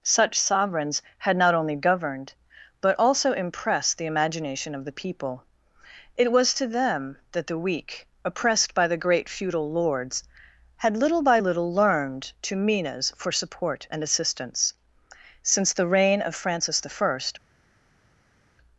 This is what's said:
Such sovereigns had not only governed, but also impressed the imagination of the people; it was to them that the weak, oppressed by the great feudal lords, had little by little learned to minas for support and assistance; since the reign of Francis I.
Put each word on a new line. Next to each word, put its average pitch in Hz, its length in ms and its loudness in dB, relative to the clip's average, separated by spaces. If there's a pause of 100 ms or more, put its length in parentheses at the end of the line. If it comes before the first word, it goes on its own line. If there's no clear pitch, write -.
Such - 320 2
sovereigns 175 640 0 (200)
had 190 180 2
not 180 160 6
only 156 220 0
governed, 143 580 -2 (480)
but 190 160 2
also 262 360 2
impressed 175 680 -2
the 165 80 -4
imagination 156 680 -2
of 135 100 -10
the 139 80 -8
people; 135 520 -8 (760)
it 240 140 4
was 247 240 4
to 277 100 -2
them 208 520 -2 (160)
that 127 160 -4
the 165 100 -4
weak, 170 500 -4 (160)
oppressed - 520 0
by 175 140 4
the 170 100 0
great 175 280 2
feudal 165 460 -4
lords, 139 500 -2 (540)
had 220 220 0
little 311 240 2
by 247 180 6
little 175 340 0
learned 151 600 2 (100)
to - 140 -6
minas 185 600 -2
for - 140 -4
support 165 580 -4
and 156 140 -6
assistance; - 720 -4 (680)
since - 300 0
the 185 120 2
reign 196 360 4
of 170 120 -4
Francis 170 500 -4
I. 139 460 -2 (1500)